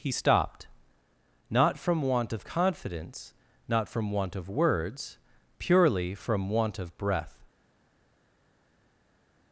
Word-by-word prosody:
He 140 - -3
stopped; 130 - +2 0.8
not 130 +8 +4
from 170 -3 0
want 125 -5 0
of 110 -4 -6
confidence, 165 - -3 0.3
not 115 -2 0
from 110 -3 -3
want 100 -2 -2
of 95 0 -7
words, 135 - 0 0.4
purely 120 - +4
from 100 -1 -2
want 110 -2 0
of 90 -3 -9
breath. 95 -6 -3
110 Hz, 105 wpm, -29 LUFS, 95-135 Hz, 0.8 s, not